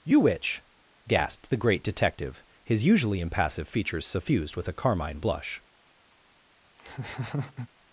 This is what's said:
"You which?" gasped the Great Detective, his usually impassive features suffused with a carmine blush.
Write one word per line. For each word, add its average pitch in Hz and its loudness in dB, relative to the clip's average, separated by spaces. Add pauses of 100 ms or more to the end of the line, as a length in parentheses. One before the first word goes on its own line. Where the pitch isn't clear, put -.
"You 247 6
which?" - 2 (440)
gasped - 0
the 120 0
Great 107 2
Detective, 80 -2 (200)
his 110 2
usually 127 4
impassive 82 0
features - -2
suffused 90 0
with 90 -6
a 85 -6
carmine 80 -2
blush. 80 -4 (2250)